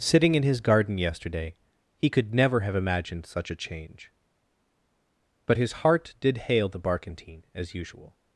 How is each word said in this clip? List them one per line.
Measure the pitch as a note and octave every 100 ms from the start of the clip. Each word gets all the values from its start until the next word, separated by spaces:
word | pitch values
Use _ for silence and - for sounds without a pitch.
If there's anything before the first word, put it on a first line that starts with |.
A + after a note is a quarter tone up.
Sitting | - E3 E3
in | D#3
his | C#3 B2
garden | A#2 A2 G#2 G2
yesterday | F2 D#2+ - E2 D#2+ - _ _ _
he | _ D3
could | C3+ G#2+
never | A#2+ C3 B2
have | G2+
imagined | G2 F#2 F2+ E2+ E2+
such | - F2 -
a | E2+
change. | - E2 D#2 - - _ _ _ _ _ _ _ _ _ _ _ _ _
But | - A#2
his | A#2+ -
heart | D#3+ E3 - -
did | C3+ B2
hail | - A#2+ G2
the | F2+
barkentine | F#2 F2+ - E2+ - D#2+ _
as | F2+ F2
usual. | F2 E2 - - _ _